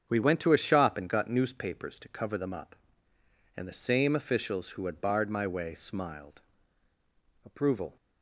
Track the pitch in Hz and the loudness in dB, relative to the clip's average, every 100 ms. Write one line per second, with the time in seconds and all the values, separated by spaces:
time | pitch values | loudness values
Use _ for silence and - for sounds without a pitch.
0 | _ 117 123 160 170 147 - 151 127 - | _ 2 4 4 4 4 6 6 6 2
1 | 92 110 - 123 127 - 98 82 - - | -2 -2 2 0 0 -2 -8 -6 -10 -10
2 | - - 110 104 92 87 - - _ _ | -16 -8 -4 -4 -4 -8 -12 -20 _ _
3 | _ _ _ _ _ - 92 - - 123 | _ _ _ _ _ -10 -10 -6 0 2
4 | 143 147 - 117 - 98 90 - 92 80 | 2 0 0 -2 0 -6 -6 -6 -6 -4
5 | 101 104 107 104 101 90 85 - - 98 | 0 0 0 -2 -2 -4 -6 -8 -8 -6
6 | 90 76 71 - _ _ _ _ _ _ | -6 -10 -16 -20 _ _ _ _ _ _
7 | _ _ _ _ - - 143 113 82 - | _ _ _ _ -20 0 0 2 -4 -10
8 | _ _ | _ _